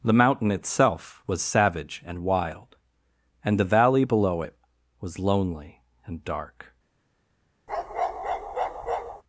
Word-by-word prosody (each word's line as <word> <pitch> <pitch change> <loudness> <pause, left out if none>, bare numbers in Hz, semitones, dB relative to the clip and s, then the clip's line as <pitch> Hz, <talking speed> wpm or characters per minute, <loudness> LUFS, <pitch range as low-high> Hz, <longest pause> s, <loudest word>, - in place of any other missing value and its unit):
The 115 -3 +3
mountain 120 -2 +5
itself 95 -5 +1
was - - -1
savage - - +2
and 85 0 -10
wild, 90 -4 -2 0.7
and 105 -1 +2
the 100 -3 +1
valley 125 +5 +6
below 105 -10 +2
it 80 - -8 0.5
was 90 0 -9
lonely 90 -8 -2 0.2
and 80 - -12
dark. - - -9
95 Hz, 105 wpm, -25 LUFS, 85-110 Hz, 0.7 s, valley